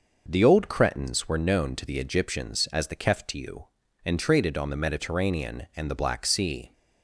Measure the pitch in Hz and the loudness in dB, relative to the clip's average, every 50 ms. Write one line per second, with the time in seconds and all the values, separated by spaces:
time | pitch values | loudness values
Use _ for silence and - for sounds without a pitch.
0 | _ _ _ _ _ - 78 90 104 131 180 214 202 - - - 123 80 - - | _ _ _ _ _ -2 2 6 8 8 8 6 4 -2 2 2 2 2 2 -2
1 | 69 64 60 - - - 80 80 80 90 98 92 76 67 65 - - - 67 65 | -6 -4 -4 -6 -2 -2 -2 0 2 2 2 2 0 -2 -4 -8 -8 -6 -4 -4
2 | 65 65 - 90 - - - - 62 55 - - - - - 80 76 - - _ | -4 0 0 0 0 0 -4 -6 -6 -6 -2 -4 -4 0 0 -4 -2 -2 -8 _
3 | - 110 101 - - - - 71 - - - - - _ _ _ _ _ _ _ | 0 0 0 0 -4 -10 -10 -10 -10 -10 -12 -14 -16 _ _ _ _ _ _ _
4 | _ 95 87 82 - - 160 151 101 80 69 76 71 71 69 73 78 78 76 76 | _ -2 -2 0 2 4 4 4 4 2 -2 -2 -4 -2 -2 -2 -2 -2 -2 -4
5 | - - 82 90 95 98 90 80 67 57 58 60 - - _ 82 78 73 69 64 | -4 -2 -2 0 0 0 0 -2 -4 -6 -8 -12 -14 -12 _ -8 -6 -6 -2 -2
6 | 69 65 60 - - - - - 98 85 69 60 60 - _ _ _ _ _ _ | -2 -2 -2 -4 -2 -2 0 0 0 -2 -4 -6 -10 -16 _ _ _ _ _ _